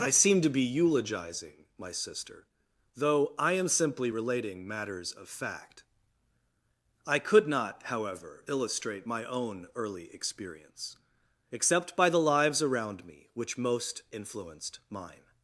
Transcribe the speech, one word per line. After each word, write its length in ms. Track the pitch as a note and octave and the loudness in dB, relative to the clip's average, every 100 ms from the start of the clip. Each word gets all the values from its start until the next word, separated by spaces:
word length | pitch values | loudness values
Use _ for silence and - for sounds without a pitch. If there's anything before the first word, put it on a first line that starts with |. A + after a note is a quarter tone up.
I 80 | A#3 | 4
seem 320 | - G3+ G3 | 6 6 6
to 80 | D#3+ | 4
be 140 | C3+ | 2
eulogizing 1000 | B2+ C3+ E3+ C#3+ G#2+ G2+ E2+ F2 D#2+ D2+ D#2 - | 0 4 4 4 0 -4 -6 -10 -14 -20 _ -12
my 140 | F#2 | -10
sister, 560 | F2 - D#2 - E2 _ _ _ _ _ | -8 -8 -8 -12 -16 _ _ _ _ _
though 380 | - D3 D3 C#3+ - | -2 2 4 2 2
I 160 | D3+ | 2
am 140 | F#3+ F#3 | 2 2
simply 420 | - D#3+ B2+ B2 | 2 2 0 -2
relating 580 | A2+ A#2 B2 A2 F#2 | 0 -2 -2 -4 -8
matters 460 | F#2 G#2+ G2+ F#2 F2 | -8 -8 -6 -6 -8
of 160 | - F#2 | -12 -16
fact. 560 | - B2 E2 - - _ _ _ _ _ _ _ _ _ _ _ _ | -10 -8 -10 -16 -20 _ _ _ _ _ _ _ _ _ _ _ _
I 140 | - D3 | -2 -2
could 300 | - G#3 D3 | 6 6 6
not, 320 | C#3 G#2 - - | 0 -2 -6 -6
however, 580 | A#2+ G#2 F2+ E2 D2 - | -4 -4 -8 -14 -16 -4
illustrate 600 | C#3 A2+ - A#2+ G2+ A2+ | -2 -2 -4 -6 -8 -6
my 180 | A2+ | -6
own 440 | A2+ B2+ A#2+ F#2 F2 | -2 -4 -4 -6 -10
early 360 | B2 A2 F#2 E2 | -8 -6 -6 -12
experience, 840 | - - - F#2+ D#2 D2 - - - _ _ _ _ _ | -8 -8 -6 -10 -12 -18 -14 -14 -14 _ _ _ _ _
except 460 | A#2+ - E3+ F3 - | -2 2 2 2 4
by 140 | F3+ | 6
the 100 | E3+ | 6
lives 400 | D#3 C#3+ D3+ D3 | 6 6 4 2
around 460 | D3 B2 A2 F#2+ F2+ | 2 0 -2 -8 -14
me 240 | D2 _ | -20 _
which 240 | A#2 A#2 - | -8 -6 -2
most 460 | B2 A#2+ - - _ | 0 0 -2 -10 _
influenced 680 | G#2+ G2+ A2 E2+ D#2 - - _ | -12 -10 -10 -12 -12 -14 -14 _
mine. 360 | G2+ F2 D2 _ _ | -12 -12 -16 _ _